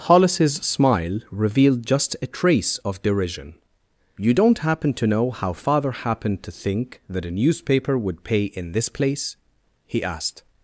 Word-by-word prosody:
Hollis's 175 Hz, -4 st, +6 dB
smile 110 Hz, -, +2 dB
revealed 115 Hz, +5 st, +3 dB
just 135 Hz, +3 st, +1 dB
a 130 Hz, -, -4 dB
trace 180 Hz, +4 st, +2 dB
of 100 Hz, -1 st, -5 dB
derision. 100 Hz, -4 st, -2 dB, 0.6 s
"You 115 Hz, +5 st, +3 dB
don't 225 Hz, -, +5 dB
happen 160 Hz, -3 st, 0 dB
to 115 Hz, -, -2 dB
know 110 Hz, +4 st, +2 dB
how 95 Hz, -6 st, -4 dB
father 140 Hz, -, 0 dB
happened 110 Hz, -5 st, -3 dB
to -, -, -11 dB
think 100 Hz, +8 st, -5 dB
that 90 Hz, -2 st, -5 dB
a -, -, -7 dB
newspaper 135 Hz, -, +1 dB
would 95 Hz, -6 st, -5 dB
pay 105 Hz, -3 st, 0 dB
in 90 Hz, -4 st, -9 dB
this 110 Hz, +2 st, 0 dB
place?" 140 Hz, 0 st, -2 dB, 0.5 s
he -, -, -3 dB
asked. -, -, -5 dB
120 Hz, 160 wpm, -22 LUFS, 100-140 Hz, 0.6 s, Hollis's